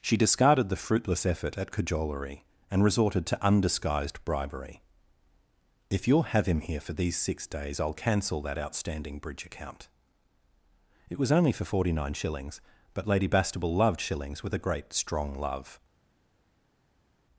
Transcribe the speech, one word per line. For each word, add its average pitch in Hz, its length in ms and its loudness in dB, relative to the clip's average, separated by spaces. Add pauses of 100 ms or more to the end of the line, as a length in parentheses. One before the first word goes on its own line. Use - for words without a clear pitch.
She - 160 2
discarded 127 520 4
the 98 60 0
fruitless - 500 0
effort 82 320 -2
at 95 140 -6
cajolery 76 720 -4 (280)
and 98 120 4
resorted 104 440 4
to - 180 -2
undisguised 85 800 2
bribery. 71 560 -6 (1080)
"If - 160 0
you'll 139 260 4
have 107 140 4
him 82 140 4
here 78 180 -4
for - 140 -8
these 85 240 -2
six - 280 -4
days 73 340 -8
I'll 78 140 -2
cancel 98 480 0
that 71 160 -4
outstanding 73 600 -6
bridge 71 260 -10
account." - 440 -16 (1200)
It 87 100 -6
was 127 120 0
only 160 200 6
for - 140 -2
forty 90 280 2
nine 76 220 0
shillings, 73 480 -6 (320)
but 92 140 -6
Lady 98 200 2
Bastable 87 480 0
loved 110 240 2
shillings 71 420 -6
with - 120 -6
a 87 120 -6
great, 78 280 -4
strong 73 440 -4
love. 67 420 -8 (1600)